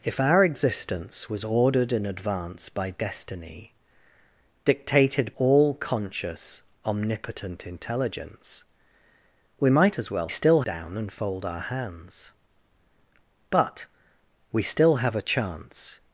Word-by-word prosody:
If - - -4
our 160 +9 +7
existence 155 -8 -1
was 105 0 -4
ordered 125 +3 +3
in 105 -3 0
advance 95 -2 -5
by 95 -1 -4
destiny, 85 -3 -6 0.9
dictated 140 -3 +3
all 140 +3 +5
conscious, 105 -8 -5 0.2
omnipotent 105 -3 -4
intelligence, 115 +7 -6 1.0
we 135 - +5
might 185 +9 +6
as - - -4
well 85 -1 -3
still 155 - +5
down 85 -1 -6
and 105 -3 -6
fold 95 -3 -5
our 85 -2 -6
hands. 95 -7 -8 1.2
But - - +1 0.7
we 110 -1 +1
still 160 +7 +5
have 125 -2 0
a 105 - -2
chance. - - -3
110 Hz, 110 wpm, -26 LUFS, 95-135 Hz, 1.2 s, our